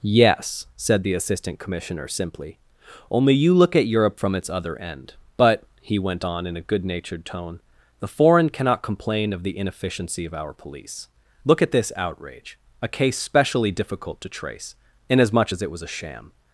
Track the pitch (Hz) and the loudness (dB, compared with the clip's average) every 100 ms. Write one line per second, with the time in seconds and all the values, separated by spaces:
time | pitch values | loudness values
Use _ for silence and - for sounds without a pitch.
0 | 104 110 113 - - - - - - 104 | 4 6 6 6 -4 -12 -14 -8 0 0
1 | 98 87 - 95 - 80 - 85 - 85 | 2 -4 -2 -4 -4 -10 -8 -8 -6 -8
2 | 67 - 87 - 73 - _ _ - - | -8 -6 -6 -8 -16 -16 _ _ -20 -20
3 | _ 117 135 139 160 180 175 160 110 110 | _ 2 4 6 6 6 6 4 2 2
4 | 107 - 101 95 - 92 85 - 87 71 | 2 2 -2 -2 -4 -6 -6 -10 -12 -14
5 | 65 - _ - 120 107 _ _ - 104 | -18 -20 _ 4 4 4 _ _ -4 -2
6 | 92 92 90 87 87 85 - 104 92 87 | -2 -4 -4 -6 -6 -8 -4 -2 -2 -6
7 | - 85 - 92 85 85 _ _ _ _ | -8 -12 -10 -12 -10 -14 _ _ _ _
8 | - - 156 170 160 - 131 120 - 101 | -12 4 6 6 2 0 0 0 -2 -6
9 | - 107 107 92 95 85 95 - 92 - | -2 -2 -2 -2 -6 -4 -6 -4 -8 -6
10 | 87 - 82 80 76 - - 71 - - | -8 -8 -8 -8 -10 -12 -16 -16 -16 -18
11 | - _ _ _ 131 160 - 123 107 - | -18 _ _ _ 2 2 4 0 0 -4
12 | 87 76 71 62 - - _ _ 117 - | -6 -6 -16 -16 -20 -20 _ _ -8 -2
13 | 135 120 - 143 131 127 107 95 101 95 | -2 -2 2 2 4 2 0 -2 -6 -6
14 | 92 - - - 71 53 - - _ _ | -10 -12 -12 -10 -12 -12 -18 -20 _ _
15 | _ 127 117 113 110 90 95 82 80 - | _ 4 6 4 2 -2 -6 -8 -10 -12
16 | 80 60 62 _ _ | -12 -14 -18 _ _